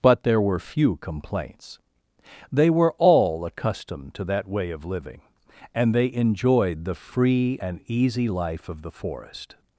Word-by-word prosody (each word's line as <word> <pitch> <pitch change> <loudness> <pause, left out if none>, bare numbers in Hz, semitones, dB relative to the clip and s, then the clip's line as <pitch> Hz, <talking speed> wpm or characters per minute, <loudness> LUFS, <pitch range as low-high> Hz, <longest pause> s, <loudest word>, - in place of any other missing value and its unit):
But 125 -2 +6
there 115 -2 +3
were 100 -3 +1
few 150 - 0
complaints. 75 -2 -9 0.7
They 150 +5 +5
were 165 0 +4
all 125 - +5
accustomed 70 -4 -7
to 100 - -6
that 100 +1 -3
way 95 -3 -4
of 80 -1 -11
living, 90 -4 -8 0.5
and 115 -1 +3
they 120 +1 +2
enjoyed 115 -7 +1
the 90 -2 -4
free 125 +7 0
and 90 -2 -7
easy 120 0 0
life 85 -4 -5
of 80 -3 -10
the - - -11
forest. - - -11
110 Hz, 155 wpm, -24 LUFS, 85-125 Hz, 0.7 s, But